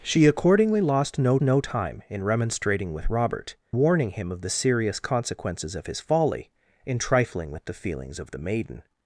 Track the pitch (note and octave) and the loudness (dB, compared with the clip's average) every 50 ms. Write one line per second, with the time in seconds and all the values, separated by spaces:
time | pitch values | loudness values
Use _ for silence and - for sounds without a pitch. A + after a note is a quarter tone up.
0 | - - - D#3+ D3+ D3+ D3 - - F3 F#3+ G#3 A3 A3 G#3+ G#3+ G3 D3 C#3 C3+ | -6 0 4 6 6 6 6 4 4 4 6 6 4 2 2 2 2 2 2 0
1 | C#3+ - - - C3 B2 C3 C3+ D3 C3 C3 C#3 - - - A#2 F#2+ D2+ A#1 G#2+ | 0 -2 -2 0 2 4 4 4 4 4 4 2 0 0 -4 -4 -4 -4 -8 -12
2 | - _ G2+ G2+ F#2+ G#2 A2 A#2 A#2 A2+ - - - G#2 G2+ G2 G2 F2 D#2 D2+ | -12 _ -8 -4 -2 0 0 0 0 -2 -4 -2 -2 -2 0 0 -2 -6 -6 -2
3 | - - A2 A#2 A#2+ A2+ - - - - - _ _ _ - A#2+ C#3 D#3+ F3+ E3 | -2 0 0 2 0 0 -2 -6 -8 -14 -18 _ _ _ 0 2 4 4 4 2
4 | C3 G2+ - A2 F#2+ F2 F2+ F2 F#2 F#2 - - - C3 B2 A#2 A2+ G#2 F#2+ - | 0 -2 -4 -6 -6 -6 -6 -6 -6 -6 -6 0 2 2 2 2 0 -2 -4 -4
5 | - - B2+ A#2+ A#2 - A2 - - G#2 F2 - - D#2+ F2 E2 - - - - | -4 -2 -2 -2 -2 -4 -8 -6 -6 -8 -6 -6 -8 -8 -8 -8 -8 -8 -10 -10
6 | - - D#3 E3 D#3+ C3+ D#2 B1 - _ _ _ _ _ _ _ _ - C3 A#2 | -2 0 2 2 2 0 -2 -4 -10 _ _ _ _ _ _ _ _ -6 -4 -4
7 | - - C3 B2+ A#2+ - - F2+ D#2+ D2 C#2+ C#2+ _ - - - - G2+ D#2 C2 | 0 2 2 2 2 0 -4 -8 -8 -6 -10 -10 _ -10 -12 -8 -6 -6 -6 -6
8 | C2 C2+ C#2 - D#2 - - C#2 D2+ F2+ A2 A2+ - - A#1+ - - _ _ _ | -8 -10 -12 -12 -12 -12 -10 -8 -6 -4 -4 -4 -4 -6 -12 -16 -16 _ _ _
9 | _ | _